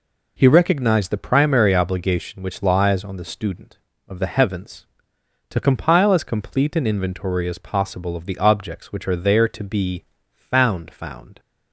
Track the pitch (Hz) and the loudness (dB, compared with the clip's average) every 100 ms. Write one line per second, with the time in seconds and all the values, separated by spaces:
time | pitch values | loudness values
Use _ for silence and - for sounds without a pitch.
0 | _ _ _ _ 131 151 175 147 120 110 | _ _ _ _ 6 6 4 0 2 2
1 | 98 98 - 135 147 135 107 92 90 92 | 0 -6 0 2 2 4 4 4 0 -2
2 | 92 90 - 98 95 - 95 92 101 98 | 0 -2 -4 -10 -10 -2 0 2 2 0
3 | 95 95 85 - 107 92 - _ _ _ | -4 -10 -12 -6 -6 -6 -14 _ _ _
4 | _ 92 92 - 117 90 - - _ _ | _ -8 -4 0 0 0 -12 -20 _ _
5 | _ _ _ _ _ - - 131 - 170 | _ _ _ _ _ -2 0 0 2 4
6 | 208 185 - 110 - 135 147 165 120 101 | 4 2 0 -6 -4 -2 0 0 -2 -2
7 | 92 90 95 90 87 82 - 101 98 90 | -4 -4 -4 -2 -2 -6 -4 -4 -4 -6
8 | 87 85 85 - 104 107 - 82 - 98 | -6 -6 -8 0 2 2 -4 -14 -10 -8
9 | - 87 98 107 113 - 98 104 92 90 | -4 -2 2 2 2 -2 -4 -2 -2 -4
10 | _ _ _ _ _ 131 127 92 82 - | _ _ _ _ _ 0 2 -2 -8 -12
11 | 80 65 - 104 _ _ _ | -12 -12 -18 -20 _ _ _